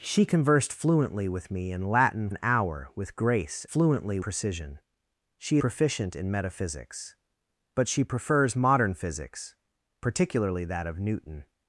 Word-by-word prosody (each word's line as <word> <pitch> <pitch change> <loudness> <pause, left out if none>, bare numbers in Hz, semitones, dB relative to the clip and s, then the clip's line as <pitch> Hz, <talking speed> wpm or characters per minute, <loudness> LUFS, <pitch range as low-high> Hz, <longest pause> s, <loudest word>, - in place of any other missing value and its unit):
"She 210 0 +4
conversed 150 - +4
fluently 135 - +1
with 90 0 -7
me 90 -1 -5
in 90 +1 -5
Latin 110 -2 +3
an 100 - -7
hour 100 - 0
with 100 -2 -8
grace 115 -6 -1
fluently 130 - +1
precision. 90 -7 -5 0.6
She 150 - +1
proficient 125 - 0
in 95 +1 -5
metaphysics; 95 -3 -6 0.6
but 130 -1 +2
she 140 - +2
prefers 130 +2 +2
modern 125 -6 +4
physics, 80 - -9 0.4
particularly 120 - 0
that 85 -1 -5
of 85 +3 -7
Newton." 80 -8 -6
105 Hz, 135 wpm, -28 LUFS, 90-130 Hz, 0.6 s, She